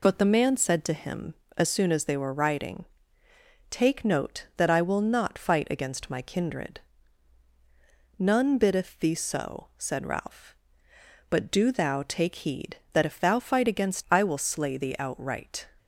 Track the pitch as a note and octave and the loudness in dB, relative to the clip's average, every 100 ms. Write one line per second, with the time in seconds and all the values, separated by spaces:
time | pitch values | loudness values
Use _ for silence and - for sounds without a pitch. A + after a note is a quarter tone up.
0 | G3 F#3 G3+ A3 C4 C4 - E3+ - D#3 | 4 4 4 4 4 2 2 0 0 -6
1 | - - - - _ - E3+ - F#3 D#3 | -6 -8 -10 -14 _ -2 0 2 2 2
2 | - C#3+ C3+ C#3 D3+ D3 - - - _ | 0 -2 -4 0 0 0 -6 -12 -16 _
3 | _ _ _ _ _ _ _ - B3 C#4 | _ _ _ _ _ _ _ 2 2 2
4 | A3 D#3 - - - - E3+ E3 F3 G3 | 2 2 0 -10 -16 0 4 4 2 0
5 | G#3+ A#3+ G#3 - - E3 - - C3+ C3+ | 2 0 -2 -4 0 0 0 -4 -4 -8
6 | - B2+ - F#3 E3+ C3 - - _ _ | -8 -10 -6 -4 -4 -6 -10 -14 _ _
7 | _ _ _ _ _ _ _ _ _ _ | _ _ _ _ _ _ _ _ _ _
8 | _ - F#3+ A3 C#4 C4 G3+ F#3+ F#3 - | _ -2 2 4 4 4 4 2 -4 -2
9 | D#3+ D#3+ - - - - - _ - C3+ | -2 0 -4 -6 -6 -12 -16 _ -6 -4
10 | - - - - - _ _ _ _ - | -4 -6 -6 -20 -20 _ _ _ _ -20
11 | - - _ E3+ G3+ G3 A#3+ B3+ D3+ C#3 | -20 -20 _ -2 2 2 2 2 0 -2
12 | C#3+ - F3 - D#3 B2+ - - _ D#3+ | -6 -2 -2 -2 -6 -6 -10 -16 _ 0
13 | D#3+ - F3+ A#3 - C4 A#3+ G3+ G3 F#3 | 0 0 0 0 0 0 2 0 -2 -4
14 | - F3+ G3+ C#3+ - - D3 C3 C3 C3+ | 2 2 4 -2 -4 -4 -4 -2 -6 -4
15 | C3+ C3 C3+ A#2+ - - - _ | -6 -6 -6 -8 -8 -14 -14 _